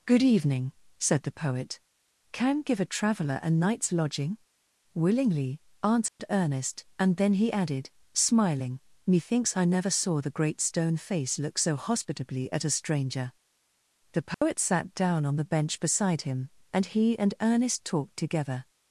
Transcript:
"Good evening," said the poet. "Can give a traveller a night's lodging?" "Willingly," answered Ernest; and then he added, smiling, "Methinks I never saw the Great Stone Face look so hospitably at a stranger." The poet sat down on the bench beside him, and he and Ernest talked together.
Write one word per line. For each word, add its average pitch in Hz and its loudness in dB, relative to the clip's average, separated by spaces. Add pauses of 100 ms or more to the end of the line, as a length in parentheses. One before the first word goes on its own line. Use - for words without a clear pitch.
"Good 247 6
evening," 147 4 (260)
said - 2
the - -6
poet. 131 -4 (520)
"Can 277 0
give 233 0
a 185 0
traveller 170 0
a 165 2
night's 175 2
lodging?" 160 -2 (560)
"Willingly," 165 0 (220)
answered 220 -2
Ernest; 147 -2 (100)
and 185 2
then 202 2
he 214 2
added, 151 -4 (240)
smiling, 143 2 (260)
"Methinks 220 2
I 185 2
never 180 2
saw 165 0
the 139 -6
Great 156 -2
Stone 165 0
Face 156 -4
look 147 -4
so 156 2
hospitably 139 -4
at 156 -2
a 147 0
stranger." 135 -2 (840)
The 165 -2
poet - -2
sat - 0
down 175 0
on 143 0
the 151 -2
bench 156 0
beside 175 0
him, 131 -6 (240)
and 190 0
he 220 2
and 202 0
Ernest 233 0
talked - -4
together. 139 -4 (240)